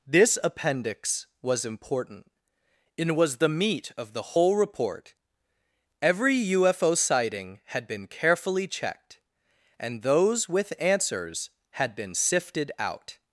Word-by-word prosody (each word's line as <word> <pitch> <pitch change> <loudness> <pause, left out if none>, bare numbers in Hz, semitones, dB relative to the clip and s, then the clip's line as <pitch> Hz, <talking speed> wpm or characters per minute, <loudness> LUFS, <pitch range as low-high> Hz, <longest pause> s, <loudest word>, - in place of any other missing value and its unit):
This 170 - +6
appendix 145 -6 -2 0.2
was 125 -1 0
important 115 0 -7 0.7
it 165 0 0
was 160 -5 +2
the 160 +4 +3
meat 190 +8 -1
of 115 -3 -10
the - - -9
whole 175 +3 +5
report. 210 - -2 0.9
Every 260 +9 +4
U 190 -5 +3
F 185 0 +1
O 165 - +4
sighting 105 - +1
had 125 -3 -6
been 100 -2 -8
carefully 175 - +1
checked, - - -8 0.6
and 115 -1 -8
those 190 - +3
with 195 +4 -1
answers 160 - 0 0.2
had - - -3
been 95 -5 -9
sifted 175 - +1
out. - - -7
165 Hz, 130 wpm, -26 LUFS, 120-190 Hz, 0.9 s, This